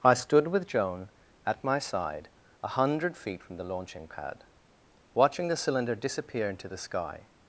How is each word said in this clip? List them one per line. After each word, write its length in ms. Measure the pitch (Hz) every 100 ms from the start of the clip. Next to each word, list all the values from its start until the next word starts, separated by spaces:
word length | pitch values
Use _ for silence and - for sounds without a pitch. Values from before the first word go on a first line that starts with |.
I 120 | 127
stood 320 | 120 - 147 156
with 180 | 190
Joan 460 | 175 117 95 90 95 - - _
at 180 | - 107
my 140 | 139 139
side 520 | - 98 82 76 - - - _
a 60 | -
hundred 460 | 131 135 151 175
feet 280 | 165 110 92
from 160 | - 87
the 60 |
launching 440 | 90 92 92 - 78
pad, 380 | - 71 - - - _ _ _ _ _
watching 340 | - 139 - 175
the 100 | 160
cylinder 360 | - 131 120
disappear 540 | 107 135 - - 123 104
into 220 | 95 95
the 80 | 92
sky. 480 | - 95 80 - - -